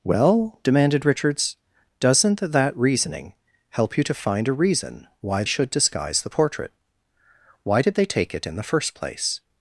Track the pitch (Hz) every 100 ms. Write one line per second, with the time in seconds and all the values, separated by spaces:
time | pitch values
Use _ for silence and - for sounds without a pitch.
0 | - 90 147 226 220 _ - 139 143 143
1 | 143 135 151 143 - - _ _ _ _
2 | 127 131 208 202 175 147 139 - 127 127
3 | 85 73 69 _ _ _ _ - 110 -
4 | 143 147 - 101 117 135 185 175 64 60
5 | - _ 98 98 104 - 131 - - 82
6 | 73 76 - - 151 - - _ _ _
7 | _ _ _ _ _ _ 101 107 202 202
8 | 196 113 87 82 - 82 - 156 - -
9 | 69 - - - _ _